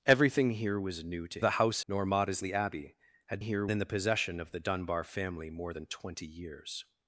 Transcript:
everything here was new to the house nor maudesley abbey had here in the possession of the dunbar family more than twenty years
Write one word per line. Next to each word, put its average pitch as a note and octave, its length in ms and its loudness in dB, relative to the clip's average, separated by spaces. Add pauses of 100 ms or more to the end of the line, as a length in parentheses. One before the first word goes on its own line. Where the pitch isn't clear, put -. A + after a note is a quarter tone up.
everything C3+ 440 8
here G#2+ 280 0
was F#2 240 -4
new E2+ 240 -4
to - 140 -10
the G#2 180 4
house A2+ 280 4
nor G2 180 0
maudesley F#2+ 480 0
abbey D#2+ 440 -4 (300)
had G2+ 140 -6
here G#2 320 -2
in G#2 80 2
the G2 140 -2
possession G2+ 460 0
of E2+ 140 -8
the F2 80 -6
dunbar F2 420 -2
family E2+ 480 -6
more E2+ 220 -8
than E2 160 -8
twenty - 400 -10
years D#2+ 600 -12 (220)